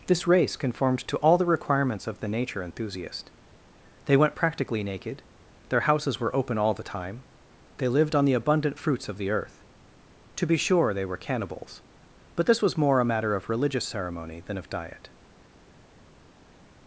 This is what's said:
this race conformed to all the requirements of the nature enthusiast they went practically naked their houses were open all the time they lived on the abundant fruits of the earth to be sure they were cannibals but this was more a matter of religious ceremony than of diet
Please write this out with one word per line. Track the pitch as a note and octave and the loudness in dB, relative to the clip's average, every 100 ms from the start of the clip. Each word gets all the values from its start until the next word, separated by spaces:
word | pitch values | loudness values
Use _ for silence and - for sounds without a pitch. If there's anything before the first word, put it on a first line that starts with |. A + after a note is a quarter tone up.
| - | 2
this | F3 E3+ | 0 6
race | F3+ C#3+ | 4 4
conformed | - C3 - C3 B2+ - | 0 -4 0 2 0 -2
to | C#3 | 2
all | D3+ F3 | 4 4
the | |
requirements | F3 E3+ - C#3 C3+ G#2 - | 4 0 2 0 2 -2 -6
of | G2+ | -6
the | G#2 | -4
nature | A2 B2 G2 | -2 -4 -6
enthusiast | F2+ - A2 F#2+ D#2+ - - - - - - - - - | -8 -8 -8 -6 -10 -12 -14 -20 -20 -20 -20 -20 -20 -12
they | - C#3 | 2 4
went | D3+ | 4
practically | - E3 - B2 A2+ | 2 -2 0 -4 -2
naked | G2+ F#2+ A2 C#3 - - - - - | -4 -6 -8 -12 -16 -20 -20 -20 -2
their | B2 | 0
houses | D3 D3+ D3 A#2+ | 2 2 0 -2
were | A#2 | 0
open | C#3 - G#2+ | 0 0 0
all | G#2+ | 0
the | G2+ | 0
time | - G2 F2+ A#2 - - - - - - | -6 -8 -8 -10 -16 -20 -20 -20 -20 -4
they | B2+ | 0
lived | C3+ D3+ | 2 4
on | D3 | 4
the | C#3+ | 4
abundant | B2 B2+ D3+ C#3+ - | 2 2 2 0 -4
fruits | - B2+ - | -2 -2 -4
of | G2 | -6
the | G2 | -2
earth | G#2 - - - - - - - - - - | -2 -4 -16 -20 -20 -20 -20 -20 -20 -16 -6
to | D#3 | 0
be | E3 | 0
sure | - F3+ B2 | 2 2 2
they | G2 | 0
were | F#2+ F#2 | -4 -6
cannibals | - B2 F#2+ - - - - - - - - | -4 -4 -4 -8 -12 -16 -20 -20 -20 -20 -8
but | - | 0
this | E3+ A3+ | 2 4
was | G3 - | 2 2
more | D3 C3 | 4 4
a | |
matter | A#2+ A2+ A2 | 2 0 0
of | G2+ - | -2 -2
religious | A2+ C#3+ C3+ | -2 0 -2
ceremony | - A2 F2+ E2+ E2 E2 | -4 -4 -4 -6 -8 -12
than | F2 G2 | -8 -8
of | - | -6
diet | F#2 E2 - - - - - - - - - - - - - - - - - - - | -8 -8 -14 -20 -20 -20 -20 -20 -20 -20 -20 -20 -20 -20 -20 -20 -20 -20 -20 -20 -20